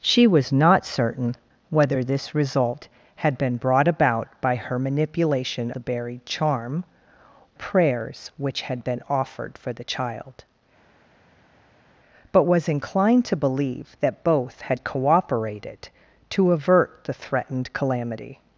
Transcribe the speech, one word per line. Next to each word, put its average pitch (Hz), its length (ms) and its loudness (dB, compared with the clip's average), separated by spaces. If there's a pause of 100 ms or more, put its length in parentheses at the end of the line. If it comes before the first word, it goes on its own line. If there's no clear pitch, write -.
She - 220 4
was 170 260 4
not 156 320 4
certain 120 520 -2 (340)
whether 135 340 2
this 135 300 -4
result 135 540 -2 (300)
had 143 200 0
been 123 200 -2
brought 131 300 2
about 127 400 2 (140)
by 127 140 0
her 123 240 -6
manipulation 139 920 -2
the 127 80 -8
buried 120 440 -6
charm, 143 600 -2 (680)
prayers 131 840 -2
which 139 260 -4
had 123 220 -6
been 123 240 -4
offered 131 500 -4
for 127 140 -8
the 120 120 -10
child, 123 600 -8 (1900)
but 180 100 6
was 175 260 2
inclined 202 560 2
to 185 120 -2
believe 135 640 -2
that - 240 -2
both 135 380 0
had - 220 -4
cooperated 113 1040 -2 (400)
to 180 240 2
avert 170 520 2
the 135 100 -6
threatened - 580 -4
calamity. 120 680 -4 (160)